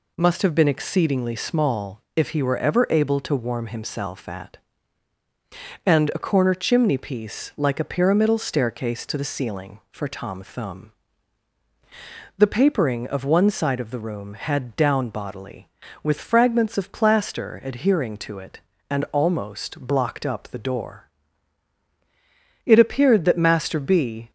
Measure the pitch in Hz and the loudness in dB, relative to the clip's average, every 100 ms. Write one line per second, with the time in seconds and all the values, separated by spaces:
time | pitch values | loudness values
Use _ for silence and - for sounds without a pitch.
0 | _ - 175 175 190 151 147 135 - 185 | _ 0 0 2 0 4 2 2 -2 0
1 | 160 135 120 117 - 160 151 113 101 101 | 2 0 -2 -6 -4 0 0 0 -4 -10
2 | _ - 147 156 127 127 139 196 - 160 | _ -2 -2 0 0 0 2 2 2 2
3 | 139 143 - 139 117 120 113 113 107 - | 2 0 0 -2 -2 -4 -4 -8 -8 -6
4 | 98 95 - 90 - - _ _ _ _ | -6 -8 -10 -10 -12 -18 _ _ _ _
5 | _ _ _ _ _ - - - - 160 | _ _ _ _ _ -18 -18 -4 2 4
6 | 151 - - 196 185 185 - 247 233 135 | 4 -2 0 2 4 0 2 4 4 0
7 | - 123 110 - - - 143 139 147 - | -4 -8 -8 -12 -14 -2 -2 0 -4 2
8 | 185 202 214 226 - 151 120 - 120 120 | 2 4 2 0 0 0 0 -2 -4 -4
9 | - 143 139 - 123 98 95 101 _ - | -6 -6 -6 -4 -4 -4 -10 -16 _ -10
10 | - - 113 92 95 - 107 92 101 _ | -8 -6 -8 -8 -10 -8 -8 -8 -16 _
11 | _ _ _ _ _ _ _ _ _ - | _ _ _ _ _ _ _ _ _ -20
12 | - - - - 208 202 285 294 147 120 | -20 -18 -20 2 2 4 2 4 0 0
13 | 120 139 135 165 202 - 151 123 113 120 | -4 -4 2 4 4 2 -2 -2 -4 -6
14 | 110 104 101 104 - 143 123 - 147 135 | -6 -8 -10 -10 -4 -4 -4 0 2 2
15 | 123 107 101 95 98 - - _ - - | -2 -6 -8 -10 -14 -16 -20 _ -20 -6
16 | 151 151 - 233 247 233 220 - 185 - | -2 -2 2 4 4 2 0 -2 -6 0
17 | 214 220 - - 95 95 135 123 160 185 | 2 2 0 -8 -8 -8 -8 -2 0 0
18 | 120 104 - 98 95 - _ _ _ 143 | -2 -6 -10 -10 -12 -18 _ _ _ -4
19 | - 143 160 165 104 107 - - 127 139 | 0 0 2 0 -4 -10 -12 -12 -2 0
20 | 120 - 139 117 - 123 117 127 104 101 | 0 -4 -6 -6 -8 -8 -4 -4 -6 -14
21 | _ _ _ _ _ _ _ _ _ _ | _ _ _ _ _ _ _ _ _ _
22 | _ _ _ _ _ _ - 226 226 - | _ _ _ _ _ _ 6 8 8 4
23 | 277 220 165 170 165 165 - 156 139 185 | 6 6 4 4 4 2 0 -4 2 2
24 | 123 110 113 | 2 -6 -12